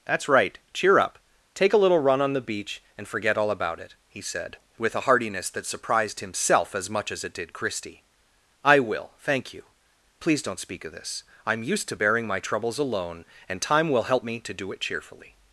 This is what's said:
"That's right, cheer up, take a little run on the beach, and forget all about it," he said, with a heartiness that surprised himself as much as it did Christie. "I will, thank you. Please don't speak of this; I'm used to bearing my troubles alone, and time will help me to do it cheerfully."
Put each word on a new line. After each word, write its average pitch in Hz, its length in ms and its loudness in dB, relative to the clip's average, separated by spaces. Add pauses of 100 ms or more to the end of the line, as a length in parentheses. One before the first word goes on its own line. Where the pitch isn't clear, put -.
"That's 151 240 -2
right, 123 280 4 (160)
cheer 185 240 4
up, 95 220 0 (340)
take 190 200 4
a 226 40 6
little 185 220 6
run 135 220 4
on 139 120 0
the 135 80 -2
beach, 107 400 -8 (160)
and 104 100 -12
forget 107 300 0
all 107 140 0
about 87 280 -4
it," 92 160 -16 (120)
he 104 140 -16
said, - 360 -8 (220)
with 113 160 -2
a 107 60 0
heartiness 113 500 2
that 101 160 -8
surprised 110 540 -2
himself 98 520 0
as 95 160 -4
much 107 220 -4
as 90 120 -8
it 92 120 -10
did 87 180 -10
Christie. - 500 -8 (600)
"I 143 160 8
will, 107 400 -2
thank - 340 -4
you. - 120 -18 (540)
Please 156 220 2
don't 98 180 -6
speak - 260 -10
of 80 60 -10
this; - 320 -12 (220)
I'm 110 160 0
used 170 280 -4
to 117 60 -6
bearing 110 340 2
my 98 120 -2
troubles 113 400 -2
alone, 90 460 -4 (240)
and 92 120 -6
time 160 280 4
will 123 140 4
help 127 200 2
me 117 160 -6
to - 140 -12
do 95 180 -8
it - 80 -12
cheerfully." - 560 -8 (180)